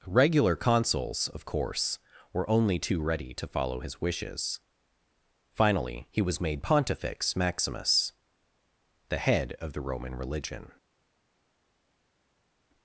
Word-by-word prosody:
regular 140 - +5
Consuls, 120 -1 +2
of - - -13
course, - - -1 0.3
were 90 +4 -2
only 110 -5 +4
too 90 -4 -1
ready 75 -5 -3
to - - -7
follow 65 -3 -3
his - - -9
wishes. 85 0 -2 0.9
Finally, 95 - +1
he 110 - 0
was 90 -4 -1
made 75 -4 -2
Pontifex 150 - +1
Maximus, 90 -1 +3 1.0
the - - 0
head - - +1
of 80 -3 -8
the 75 - -5
Roman 65 -2 -6
religion. 65 +3 -7
85 Hz, 110 wpm, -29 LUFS, 70-105 Hz, 1.0 s, regular